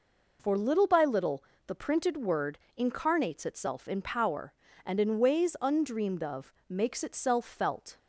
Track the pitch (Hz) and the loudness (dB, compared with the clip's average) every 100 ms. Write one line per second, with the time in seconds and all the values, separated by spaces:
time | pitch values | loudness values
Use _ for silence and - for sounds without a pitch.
0 | _ _ _ _ 202 196 220 330 392 349 | _ _ _ _ -2 0 2 4 6 6
1 | 302 214 170 139 _ _ - 185 - 311 | 6 2 0 -4 _ _ -12 -8 0 0
2 | 359 302 208 156 143 147 _ - 247 - | 0 -2 -2 0 -2 -8 _ -4 -2 0
3 | 311 339 202 147 160 - - 131 - 196 | 0 2 0 -4 -8 -6 -6 -6 -6 -6
4 | - 240 214 147 - _ _ - - 190 | -4 0 0 -2 -8 _ _ -16 -4 0
5 | 208 220 254 311 349 - 262 302 285 220 | 2 4 4 4 0 0 0 0 0 -2
6 | 208 185 151 135 - _ _ 185 240 - | -2 -2 -6 -8 -12 _ _ -2 -2 -2
7 | 311 - 262 240 - - 175 - - - | -8 -4 0 0 -2 -4 -4 -4 -14 -20